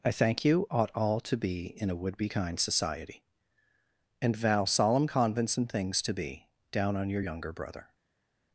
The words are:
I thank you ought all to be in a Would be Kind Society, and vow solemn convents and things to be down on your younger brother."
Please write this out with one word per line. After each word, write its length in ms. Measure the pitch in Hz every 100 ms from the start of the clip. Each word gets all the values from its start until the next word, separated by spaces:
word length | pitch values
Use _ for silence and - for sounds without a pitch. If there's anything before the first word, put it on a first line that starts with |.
I 80 | 120
thank 320 | - 113 117
you 220 | 147 165 -
ought 180 | 127 110
all 240 | 113 107 110
to 180 | - 120
be 300 | 98 90 87 -
in 140 | 101
a 40 |
Would 220 | 87 92 92
be 100 |
Kind 360 | 104 107 87 90
Society, 640 | - - 82 73 - - _ _ _ _ _ _ _ _ _ _
and 160 | 120 107
vow 260 | 113 104
solemn 440 | 95 - 107 131 151
convents 500 | 139 113 117 113 -
and 120 | 120
things 320 | 110 95 92
to 100 | -
be 340 | 95 73 67 _ _ _
down 240 | 107 101
on 140 | 98 98
your 120 | 101
younger 320 | 95 82 80
brother." 380 | 80 - - - _ _ _ _ _ _